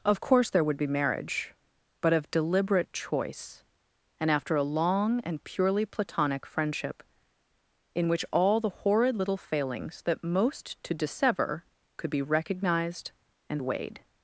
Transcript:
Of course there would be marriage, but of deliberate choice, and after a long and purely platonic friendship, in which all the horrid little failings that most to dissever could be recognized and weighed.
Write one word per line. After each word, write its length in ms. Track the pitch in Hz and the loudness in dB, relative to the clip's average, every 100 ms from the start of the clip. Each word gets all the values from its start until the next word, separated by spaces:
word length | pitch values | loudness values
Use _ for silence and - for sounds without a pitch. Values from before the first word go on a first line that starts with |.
Of 160 | - 208 | 2 0
course 300 | - 254 240 | 4 4 6
there 140 | 175 | 2
would 140 | 151 143 | 2 0
be 100 | 143 | 0
marriage, 640 | 143 139 - 160 - - _ _ _ _ _ | 2 0 0 -4 -6 -6 _ _ _ _ _
but 120 | 165 | 2
of 180 | 165 151 | 2 2
deliberate 600 | 165 160 185 196 190 - | -2 2 0 4 2 0
choice, 720 | - - 139 76 - - - _ _ _ _ _ _ | -8 -4 -2 -2 -8 -16 -20 _ _ _ _ _ _
and 120 | 160 | 0
after 240 | 147 - | 0 2
a 80 | 156 | 0
long 580 | 143 151 170 196 214 240 | 2 0 2 2 0 -2
and 200 | - 156 | -4 -8
purely 420 | - - 190 202 | -6 0 2 2
platonic 640 | 220 - 202 - 147 139 - | -2 -4 -4 0 0 0 -4
friendship, 560 | - 151 147 139 - - _ _ _ _ _ _ _ _ | -2 -2 -2 -8 -10 -16 _ _ _ _ _ _ _ _
in 140 | - 170 | -2 0
which 160 | 165 - | 0 0
all 300 | 175 190 220 | 2 4 2
the 240 | 214 - | 0 -2
horrid 320 | 202 214 247 | 0 2 2
little 240 | 226 190 196 | 0 -2 -2
failings 640 | - 151 135 123 120 - | -2 -2 -2 -4 -8 -6
that 200 | - 160 | -2 -2
most 600 | 170 180 240 - - - | 0 0 0 -2 -14 -16
to 100 | - | -8
dissever 720 | 160 151 - 269 208 - 165 _ _ _ - | -4 -4 0 0 0 -4 -4 _ _ _ -10
could 140 | 147 | -4
be 100 | 139 | -4
recognized 920 | 139 156 - 185 185 170 170 175 - _ _ _ _ | 0 0 0 -2 0 0 -2 -6 -16 _ _ _ _
and 140 | 147 | -4
weighed. 440 | 127 - - - _ _ | -2 -4 -6 -10 _ _